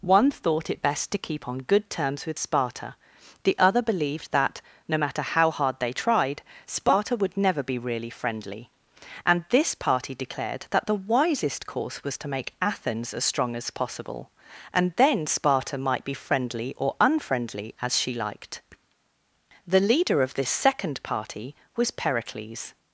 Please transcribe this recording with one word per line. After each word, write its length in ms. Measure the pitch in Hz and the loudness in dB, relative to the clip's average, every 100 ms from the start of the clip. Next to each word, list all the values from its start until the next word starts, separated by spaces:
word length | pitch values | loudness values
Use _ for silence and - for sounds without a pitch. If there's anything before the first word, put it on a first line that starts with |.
One 300 | 170 190 269 | 8 6 6
thought 400 | - - 156 - | 2 0 0 -2
it 100 | - | 0
best 300 | 143 147 - | 0 0 -4
to 80 | 196 | -4
keep 280 | - 151 - | -4 -6 -4
on 120 | 127 | -8
good 280 | 131 202 208 | 2 2 2
terms 340 | - 139 143 | -2 -2 -2
with 140 | - 156 | -6 -6
Sparta; 580 | - 147 123 - 117 - _ - - - | 0 0 0 -4 -12 -14 _ -20 -20 -2
the 160 | - - | 0 4
other 240 | 185 214 | 4 4
believed 480 | 226 185 147 151 - | 0 0 -2 -4 -2
that, 300 | 139 135 - - - - | 0 0 -2 -20 -20 -4
no 100 | 156 | 0
matter 260 | 147 - | 0 -2
how 280 | 139 165 165 | 0 2 2
hard 300 | 151 135 127 | 2 -2 0
they 100 | 120 | -4
tried, 500 | 131 - 220 135 147 - - - | -2 2 2 2 -4 -12 -20 -10
Sparta 500 | - - 190 208 233 | -2 2 2 2 0
would 200 | 190 - | 0 2
never 280 | 196 156 | 2 2
be 140 | 127 127 | -2 -4
really 300 | 123 117 117 | -2 -4 -6
friendly; 600 | - 120 110 101 104 120 _ _ _ - - | -4 -4 -4 -8 -12 -14 _ _ _ -18 -2
and 200 | - 175 - | 2 2 4
this 260 | 262 330 | 2 2
party 400 | - - 127 - | -2 0 0 0
declared 520 | 127 131 - 113 117 - | -8 -8 -6 -6 -6 -2
that 160 | - - | -2 0
the 80 | |
wisest 720 | 214 190 233 339 311 147 - | -4 2 2 2 0 -2 -4
course 380 | - 131 120 - | -8 -6 -6 -6
was 160 | 143 - | -8 -6
to 100 | 147 | -4
make 260 | 135 - _ | -6 -6 _
Athens 540 | 190 208 - 113 117 | -2 0 -4 -4 -4
as 100 | 120 | -4
strong 320 | - - 123 | -2 0 -2
as 160 | 120 - | -2 -8
possible, 600 | - 123 - - 117 117 _ - - - | -4 -6 -4 -8 -10 -12 _ -20 -20 -2
and 200 | 180 180 - | 0 0 4
then 300 | 285 240 151 | 4 4 -2
Sparta 500 | - 151 135 - 131 | 0 2 2 0 -4
might 260 | 135 127 | -2 -2
be 100 | - | -4
friendly 600 | 135 - 139 123 113 123 | -8 -2 0 0 -4 -6
or 220 | - 135 - | -2 -4 2
unfriendly 720 | 240 311 - 127 117 104 107 - | 2 2 0 -2 -2 -6 -10 -6
as 160 | 123 - | -2 -2
she 180 | - | -2
liked. 480 | 120 107 - - - _ - _ _ _ _ _ _ _ - | -4 -6 -8 -14 -16 _ -20 _ _ _ _ _ _ _ -20
The 140 | - 185 | 2 2
leader 420 | 196 285 349 160 | 4 2 4 2
of 120 | 131 | 2
this 180 | - 131 | 0 -2
second 500 | - 262 - 165 135 | 2 2 2 -6 -6
party 520 | - 117 107 - 120 - _ - | -4 -4 -4 -10 -12 -14 _ -2
was 140 | 240 | -2
Pericles. 840 | - 160 123 - 113 110 113 - _ _ | 0 0 0 -2 -10 -10 -12 -14 _ _